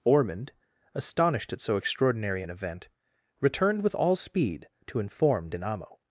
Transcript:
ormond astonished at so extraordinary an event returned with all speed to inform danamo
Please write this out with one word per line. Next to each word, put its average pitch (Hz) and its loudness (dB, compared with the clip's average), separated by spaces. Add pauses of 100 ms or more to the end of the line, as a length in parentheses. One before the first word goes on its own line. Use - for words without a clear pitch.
ormond 123 2 (440)
astonished 151 0
at - -8
so 107 0
extraordinary 104 0
an 85 -10
event 90 -8 (500)
returned 196 2
with 202 0
all 175 2
speed 110 -2 (200)
to - -2
inform 104 0
danamo 90 -6 (120)